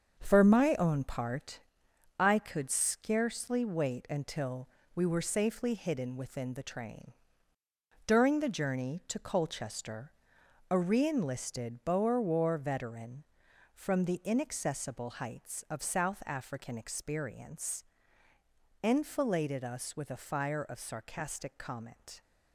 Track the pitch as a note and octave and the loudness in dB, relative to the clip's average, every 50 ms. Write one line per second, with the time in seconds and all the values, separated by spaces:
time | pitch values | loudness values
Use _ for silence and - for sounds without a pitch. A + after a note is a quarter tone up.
0 | _ _ _ _ - - G3+ G3+ G3 G3+ G#3+ A#3+ C4+ G3+ D#4 - F3+ E3 D#3 - | _ _ _ _ 2 8 10 10 12 12 10 10 8 6 4 4 2 2 2 0
1 | E3+ - - - A#2+ A#2 B2 D3 - - - - _ _ _ _ _ _ _ _ | -2 -4 -4 -4 -2 -2 -4 -4 -6 -12 -16 -16 _ _ _ _ _ _ _ _
2 | _ - _ - F#3 G3 G#3 G#3+ - - - D#3+ C3+ C3 - - - - - _ | _ -14 _ 2 4 6 6 4 2 -2 -6 -6 -4 -2 -2 0 0 -2 -2 _
3 | - - G#3+ A3 A#3 A#3 - - - - B3 B3 A#3+ G#3+ F3 D#3+ D3+ C3 B2 C3 | -2 0 0 2 2 0 -2 -6 -6 -2 -2 0 0 0 0 0 0 0 0 -4
4 | - - D3+ D3 C#3 - - D#3+ C#3 B2+ B2+ C3 - - _ _ _ _ - F3 | -6 -4 -4 -4 -4 -4 -4 -4 -2 -2 -4 -8 -10 -14 _ _ _ _ -2 0
5 | F3+ F3 E3 E3+ E3 - - G#3+ G#3 A3+ - - - A#3+ A#3 F#3+ - F3+ D#3 B2+ | 0 2 2 0 0 0 0 2 2 2 0 0 -2 -2 -2 0 -2 -2 -2 -2
6 | B2+ B2 B2+ B2+ C3+ - - C#3 B2+ B2+ B2 C#3 C3 - - C3 A#2 G#2 - - | -2 -6 -6 -6 -8 -8 -6 -6 -6 -4 -6 -6 -8 -8 -10 -8 -10 -10 -12 -14
7 | - - - _ _ _ _ _ _ _ _ _ _ _ _ _ _ _ _ - | -18 -20 -20 _ _ _ _ _ _ _ _ _ _ _ _ _ _ _ _ -12
8 | - - A3 A#3 B3 C#4 D4 D4+ D4+ C#4 F#3 - D3+ C#3 C3 C3 B2+ B2+ D3 F#3 | 2 6 6 8 8 6 4 2 0 0 0 0 0 0 0 -2 -2 -4 -6 -6
9 | - - - G#3+ - - - F#3 D#3+ D3+ - - A#2+ G#2+ - - - - A2 A2 | -8 -8 -10 -8 -6 0 2 2 2 0 -4 -8 -8 -8 -8 -10 -8 -8 -10 -10
10 | C3 D#3 _ _ _ _ _ _ - _ _ _ - _ F#3 F#3 F3 F3 G#3+ B3 | -10 -14 _ _ _ _ _ _ -20 _ _ _ -2 _ 2 2 4 4 4 4
11 | C#4+ D#4+ D#4 C4 E3+ C3+ B2+ B2 - - - B2+ A#2+ A#2 A#2 A#2+ _ E3+ F3 F#3+ | 4 2 2 0 0 -2 -4 -4 -6 -8 -6 -6 -6 -6 -8 -6 _ 0 2 2
12 | G#3+ A3+ A#3+ B3 A3+ F3 D#3+ E3 E3 E3 E3 D3+ C3+ D3 C3+ B2+ B2+ A2+ A2+ A#2 | 2 2 2 2 2 2 2 4 4 2 2 0 -2 -2 -2 -2 -4 -6 -8 -10
13 | A2+ A#2 B2 C#3 D3+ _ _ _ _ _ _ - - _ _ - - - F#3+ F#3 | -12 -12 -12 -14 -16 _ _ _ _ _ _ -20 -20 _ _ -8 -2 0 2 2
14 | F3+ E3 F3+ F3 - G3 A3 B3+ D#4 - - - - D#3 C#3 - - C#3+ B2 - | 2 2 0 -2 0 0 0 0 0 -2 -6 -4 -2 -2 -2 -2 -6 -8 -6 -6
15 | A#2+ A#2+ - - C#3 A2+ A#2+ C#3 _ - - - - _ D#3 C#3+ - - - F#3+ | -8 -8 -6 -8 -8 -8 -8 -12 _ -12 -12 -12 -8 _ -8 -6 -6 -2 0 2
16 | F3 F#3 G3+ - - - D3 C3 - - - C3 - - A#2+ A2+ - - - - | 2 0 -2 -4 -8 -6 -6 -6 -6 -8 -10 -10 -8 -8 -8 -8 -8 -8 -10 -8
17 | - - D3 D#3 D3 A#2 - - - B2 D3+ - - - - - - - _ _ | -6 -4 -4 -4 -4 -6 -8 -10 -14 -14 -12 -10 -8 -8 -8 -8 -10 -16 _ _
18 | _ _ _ _ _ _ _ _ _ _ _ _ _ _ _ _ - G#3+ B3+ D4 | _ _ _ _ _ _ _ _ _ _ _ _ _ _ _ _ 2 2 2 2
19 | D4+ - - - C#4+ A#3+ F#3 E3 D#3 C#3 C#3+ C3 B2+ A#2+ B2 B2+ - - - D3+ | 0 -2 -2 -2 0 2 2 2 0 0 -2 -4 -4 -6 -6 -8 -8 -8 -8 -8
20 | D3 - C3 - - - D#3+ C#3+ C#3 C#3+ D3+ D3+ C#3+ - B2 - - - B2+ A2+ | -8 -8 -10 -12 -8 -6 -4 -2 0 0 -2 -4 -4 -6 -10 -12 -10 -10 -10 -10
21 | - - - F3 D#3 C#3 - - - C3+ _ _ - - B2+ A#2 A2+ A#2+ - _ | -10 -10 -8 -8 -8 -8 -8 -8 -10 -10 _ _ -10 -10 -10 -10 -10 -14 -16 _
22 | _ - - - _ _ _ _ _ _ | _ -18 -18 -18 _ _ _ _ _ _